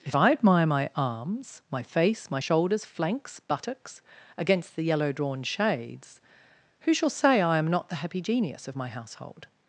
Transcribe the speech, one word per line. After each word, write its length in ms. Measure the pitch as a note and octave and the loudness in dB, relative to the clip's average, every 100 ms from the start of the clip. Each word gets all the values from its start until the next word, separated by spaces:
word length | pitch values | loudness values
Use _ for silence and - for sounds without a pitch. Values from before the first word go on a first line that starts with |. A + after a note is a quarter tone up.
If 140 | - | 0
I 160 | C#3+ D3+ | 4 4
admire 360 | D#3 G#3 F3 D#3+ | 6 6 6 4
my 220 | C#3 C#3+ | 2 0
arms, 680 | - C3 A2+ C3 A#3 C4 - _ | -2 -2 -2 -6 -8 -10 -20 _
my 120 | C3 | -8
face, 480 | B2 E3+ F3 A3 - | -2 2 2 2 -4
my 80 | C3+ | -6
shoulders, 480 | - E3 F3+ G#3+ | 2 2 2 -2
flanks, 540 | - - E3 B3+ - - | -4 -4 -2 -2 -6 -20
buttocks 640 | - D3 - C4 - - _ - - - | -4 -4 -4 -10 -14 -20 _ -20 -18 -6
against 400 | E3 F#3+ - - | 0 0 0 -4
the 60 | |
yellow 280 | D#3+ D3+ D3 | 0 0 0
drawn 320 | C3+ C#3+ C3+ | -2 -4 -4
shades, 800 | C3 - G#3+ C#3 A#2 B2+ - - _ - _ _ _ _ | -6 -2 0 -2 -6 -14 -20 -20 _ -20 _ _ _ _
Who 120 | - | -2
shall 160 | D#4+ D#4 | 0 0
say 320 | - C#4 B3 | 2 4 4
I 160 | E3+ D#3+ | 4 2
am 100 | D#3 | 2
not 220 | F3 - | -2 -4
the 140 | D#3 | -8
happy 180 | E3 F#3 | -6 -6
genius 460 | F3 B3 F3 - - | -2 -2 -2 -6 -12
of 100 | |
my 140 | C3+ B2+ | -8 -8
household? 580 | A#2 A2+ - C3 - - _ | -10 -14 -16 -16 -16 -20 _